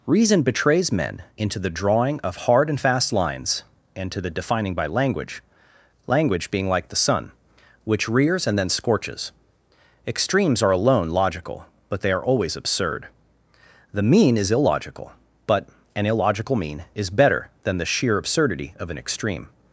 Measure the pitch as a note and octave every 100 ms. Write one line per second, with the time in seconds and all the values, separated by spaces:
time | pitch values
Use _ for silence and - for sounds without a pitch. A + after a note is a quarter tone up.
0 | - F3+ A3+ G3+ C3 - D3 E3 F3 F#2+
1 | B1 G1+ - - G#2 G2+ F#2 E2+ G2+ A2
2 | B2+ D3 F#2 - - A#2+ D3+ C#3+ C3+ B2
3 | - - D#2+ C2 B1+ - - _ _ -
4 | F#2+ G2+ F2+ E2+ - A2+ G2+ F2 D#2 G2
5 | C3+ E2+ C2+ - _ _ _ _ _ _
6 | - C3 D#3 F2+ - G2 F#2+ F2+ - -
7 | - G#2 A1 _ _ _ _ _ - G#2+
8 | - A#2+ D3 F3+ - G2+ F#2 - - G#2+
9 | - A#1+ - _ _ _ _ _ _ _
10 | - - - F#3+ F#3 A2+ G2+ F#2 A2+ B2
11 | E2 F2 F#2+ F2+ D2 G#1+ - _ _ G2+
12 | G2 F#2 A#2 C3 E2+ C#2 - - F2 B1+
13 | - _ _ _ _ _ - _ _ G2+
14 | G#2 F#3+ E3 A2+ F#2+ A#2 G2+ D2 - -
15 | - - _ _ - G2+ - _ _ G#2
16 | G#2 A2+ F#2+ G2+ A2 B2+ D#2 D2+ - -
17 | G2 G2+ C#3 D#2+ - _ A2 F#2 D#2+ -
18 | B2+ G2+ - - D3 C#2+ C#2+ - E2+ C#2+
19 | - - A2+ D2+ A#1 _ _